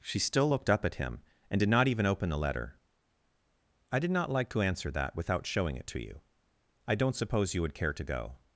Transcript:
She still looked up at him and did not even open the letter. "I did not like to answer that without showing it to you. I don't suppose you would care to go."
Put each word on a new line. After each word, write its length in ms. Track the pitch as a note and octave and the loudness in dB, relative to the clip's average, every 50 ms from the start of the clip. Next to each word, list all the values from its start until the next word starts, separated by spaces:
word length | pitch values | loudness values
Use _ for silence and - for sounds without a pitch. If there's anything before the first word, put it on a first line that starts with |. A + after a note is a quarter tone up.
She 180 | - - - - | -10 -4 -2 -2
still 320 | - - - C3+ C#3 D3+ | -2 2 2 2 4 4
looked 220 | C#3+ C3 - - | 2 0 4 2
up 140 | G2+ G#2+ - | 2 4 2
at 100 | E2+ - | -2 -2
him 260 | - C#2+ B1 A#1 B1 - _ _ _ _ _ | -2 -6 -6 -6 -10 -14 _ _ _ _ _
and 100 | - G2+ | 2 2
did 100 | G2+ G2+ | 4 6
not 180 | A2+ A#2+ C3 | 6 6 4
even 180 | C3+ A#2+ A2 G#2 | 4 2 2 2
open 240 | G2 G2 - - F2 | 2 2 2 0 -2
the 80 | D2+ | 0
letter. 420 | D2+ D2 C#2+ C2+ A#1 A#1 A#1+ - _ _ _ _ _ _ _ _ _ _ _ _ _ _ _ _ _ _ _ _ _ _ _ | 0 0 -2 -2 -4 -6 -8 -12 _ _ _ _ _ _ _ _ _ _ _ _ _ _ _ _ _ _ _ _ _ _ _
"I 80 | - C3 | -2 -2
did 120 | D#3 F3 | 0 0
not 200 | F#3 F3+ E3+ - | 0 -2 -2 0
like 180 | C#3 C3 B2+ - | -2 -2 -2 0
to 100 | - A2 | 0 0
answer 300 | G2+ F#2+ F2+ - - - | 2 2 0 -2 -4 -4
that 240 | C#2 D2+ C#2 C2+ - | -2 -2 -4 -4 -4
without 300 | E2 E2+ - F#2 E2+ - | -6 -2 0 -2 -2 -2
showing 300 | - - G#2+ F#2 D#2+ C2+ | -2 -2 0 0 0 -2
it 120 | B1 - | -6 -8
to 140 | - - B1+ | -8 -8 -8
you. 200 | A1 G1+ - D2+ _ _ _ _ _ _ _ _ _ _ _ _ _ | -8 -8 -14 -16 _ _ _ _ _ _ _ _ _ _ _ _ _
I 80 | - A2 | -2 0
don't 200 | G#2 C3 C3 B2 | 2 2 0 2
suppose 380 | - A#2 - - G#2+ G2+ F#2 - | -2 -2 0 2 2 2 2 0
you 80 | F2+ | -2
would 140 | E2+ D2+ - | -2 -2 -2
care 180 | - F2+ D#2 D2 | -2 -2 -2 -2
to 100 | - D2 | -4 -6
go." 340 | C2+ C2+ B1 A1+ A1+ B1 - _ _ _ | -4 -4 -4 -6 -8 -12 -16 _ _ _